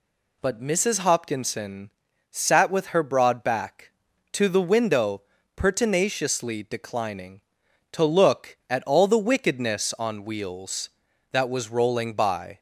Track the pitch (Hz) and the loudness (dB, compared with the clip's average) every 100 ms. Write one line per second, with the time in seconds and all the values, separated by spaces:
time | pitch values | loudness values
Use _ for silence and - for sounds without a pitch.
0 | _ _ _ _ 135 110 135 170 233 214 | _ _ _ _ -6 -4 -4 0 0 0
1 | 185 170 - 135 120 - 104 98 101 _ | 2 2 0 -6 -4 -6 -8 -12 -16 _
2 | _ _ _ - - 165 185 190 - 170 | _ _ _ -4 4 4 4 0 0 -2
3 | 143 131 123 120 127 113 98 _ - _ | 0 4 4 2 -2 -2 -4 _ -20 _
4 | _ _ _ - 202 185 170 220 233 139 | _ _ _ -2 2 2 2 2 4 2
5 | 107 101 _ _ _ - 190 190 233 180 | 2 -4 _ _ _ -2 -2 0 0 0
6 | 202 - 147 - 120 110 101 - - 120 | 0 -2 -4 -4 -6 -8 -8 -12 -8 -6
7 | 110 98 92 95 _ _ _ _ _ - | -6 -10 -14 -20 _ _ _ _ _ 0
8 | 156 170 175 - - _ _ 127 - 147 | 2 6 4 4 -8 _ _ -6 2 4
9 | 196 226 202 269 175 127 120 104 - - | 4 2 2 0 0 -2 -4 -2 -6 -4
10 | 113 107 101 110 98 90 95 - - _ | -6 -6 -8 -8 -8 -10 -10 -10 -10 _
11 | _ _ _ 131 127 127 110 120 120 120 | _ _ _ -2 -2 -4 -4 0 2 0
12 | 117 107 104 87 90 92 | -4 0 0 0 -8 -16